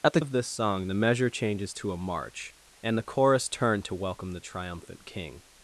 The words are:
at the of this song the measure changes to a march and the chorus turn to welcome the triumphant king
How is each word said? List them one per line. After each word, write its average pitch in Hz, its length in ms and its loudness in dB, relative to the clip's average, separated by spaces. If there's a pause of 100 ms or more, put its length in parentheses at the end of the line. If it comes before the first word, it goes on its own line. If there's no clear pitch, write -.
at 196 100 4
the 165 80 6
of 147 140 0
this 123 140 2
song 98 420 0
the 95 60 0
measure 120 360 4
changes 104 440 -2
to 101 180 -4
a 90 40 -4
march 85 580 -6 (280)
and 113 160 2
the 110 40 0
chorus 135 460 4
turn 110 360 2
to - 100 -6
welcome 92 380 -4
the 87 80 -8
triumphant 90 680 -10
king 78 340 -10 (240)